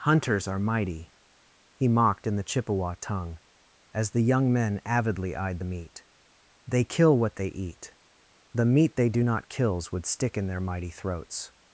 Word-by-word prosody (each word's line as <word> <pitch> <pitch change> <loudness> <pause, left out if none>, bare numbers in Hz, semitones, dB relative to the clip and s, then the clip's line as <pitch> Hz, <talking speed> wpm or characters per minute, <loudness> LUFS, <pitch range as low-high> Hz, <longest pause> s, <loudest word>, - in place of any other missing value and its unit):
"Hunters 130 - +3
are 95 0 -3
mighty," 100 -6 -2 0.6
he 130 - +2
mocked 115 -4 +4
in 110 -2 0
the 100 - -2
Chippewa 100 -8 -2
tongue, 90 -5 -6 0.6
as 110 0 -1
the 120 - +2
young 130 +1 +4
men 115 -5 +1
avidly 110 -6 -1
eyed 95 -2 -4
the 90 - -7
meat. 90 -3 -9 0.6
"They 125 -1 +2
kill 155 +4 +6
what 115 -3 0
they 95 -1 -3
eat. 90 -4 -10 0.6
The 115 0 +2
meat 150 +6 +5
they 120 -2 +4
do 120 +2 +2
not 115 -2 0
kills 95 - -2
would 90 -2 -5
stick 125 +1 -1
in 100 -2 -1
their 90 -1 -4
mighty 90 -1 -5
throats." 85 0 -7
105 Hz, 175 wpm, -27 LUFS, 90-120 Hz, 0.6 s, kill